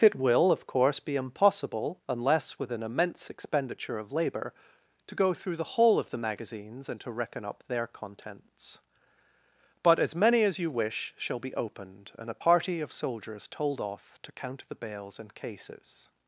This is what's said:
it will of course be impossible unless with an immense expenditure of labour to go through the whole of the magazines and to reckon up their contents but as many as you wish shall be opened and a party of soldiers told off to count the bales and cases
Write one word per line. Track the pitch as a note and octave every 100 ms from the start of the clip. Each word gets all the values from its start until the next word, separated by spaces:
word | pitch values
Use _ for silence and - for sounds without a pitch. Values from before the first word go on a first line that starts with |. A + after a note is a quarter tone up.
it | A3
will | - C3 B2 F#3
of | D3+
course | - C3 C3 C#3
be | -
impossible | C#3 C3 - G3+ - C3 A2 B2+ F#3 -
unless | A#2+ B2 D#3 - -
with | A#2+
an | A#2
immense | A2+ B2+ F3+ - -
expenditure | - - D3 C3 A#2 - A2+
of | G#2
labour | C#3+ D#3+ A2 A#2+ _ _ _ _ _ -
to |
go | E3 F#3+
through | F#3 G3 E3
the | D#3+ -
whole | A#3 F#3
of | B2
the | B2
magazines | A2+ G#2 A2+ A2 G#2 B2 C#3
and | A2+
to | C3
reckon | A2+ A2+ A#2+
up | G#2 - -
their | B2
contents | A#2 - G2+ G#2 G#2+ G2+ _ _ - - _ _ _ _ _ _ _ _ _ _
but | F3 E3
as | D3
many | E3 G#3+ A#3
as | G#3+ F3
you | E3+
wish | B2 A2 - - -
shall | - B2
be | C3
opened | - A#2 - F#2+ G2+ G2+ -
and | A2+
a | -
party | E3 F3 F3 E3+
of | D3
soldiers | - C#3 A#2 A2+ G#2+ -
told | - D3+ C3
off | G#2 G2+ _ -
to | -
count | - C3 C3 -
the |
bales | - A2+ G#2 G2+ -
and | G#2+
cases | - B2+ G2+ - - - - - _